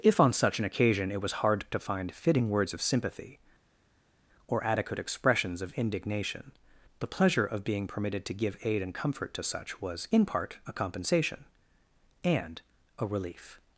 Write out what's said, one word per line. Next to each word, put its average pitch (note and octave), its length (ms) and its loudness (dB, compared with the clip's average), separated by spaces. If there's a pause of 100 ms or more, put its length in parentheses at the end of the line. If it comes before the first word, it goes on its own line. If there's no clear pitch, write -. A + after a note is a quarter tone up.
If A3 180 6
on C#3 140 8
such - 240 2
an A2 80 -2
occasion G2 460 2
it G2+ 100 -4
was - 220 -2
hard G#2+ 260 2
to G#2+ 100 -2
find F#2+ 340 -4
fitting C3 360 2
words G2+ 240 2
of - 80 -8
sympathy, - 580 -4 (1080)
or A#2 160 0
adequate A2 340 0
expressions F#2 640 0
of F#2 120 -8
indignation, G#2 760 -4 (480)
the B2 60 -4
pleasure F3+ 400 2
of G2+ 180 -6
being G2+ 220 -2
permitted G2+ 400 -4
to - 80 -6
give G2+ 300 -2
aid G#2+ 180 0
and F#2 120 -6
comfort - 400 -4
to F2 100 -6
such - 360 -8
was F2+ 300 -8
in A3 160 6
part - 400 -4
a - 60 -12
compensation G#2 720 -2 (800)
and F#2+ 380 -2 (360)
a A#2 80 -2
relief. G2 540 -6 (180)